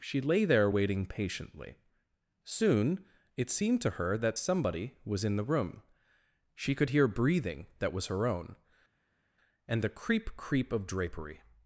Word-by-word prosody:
She 140 - -2
lay 165 +10 +3
there 105 - +6
waiting 100 -1 +1
patiently. 95 0 -7 0.7
Soon 155 - +2 0.3
it 125 -1 -2
seemed 235 - +3
to - - +1
her 90 +4 -1
that 115 -1 0
somebody 175 -9 -1
was 105 0 -2
in 100 -1 +1
the 105 - 0
room. - - -1 0.7
She 140 - -1
could 145 -2 +1
hear 145 -1 +6
breathing 120 - 0
that - - -1
was 95 -1 -2
her 100 +6 0
own, 90 -9 -4 1.1
and 115 -1 0
the 110 - +1
creep, 225 -1 -2
creep 130 -4 -1
of 105 -5 -2
drapery. 85 -4 -6
115 Hz, 155 wpm, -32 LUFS, 100-145 Hz, 1.1 s, there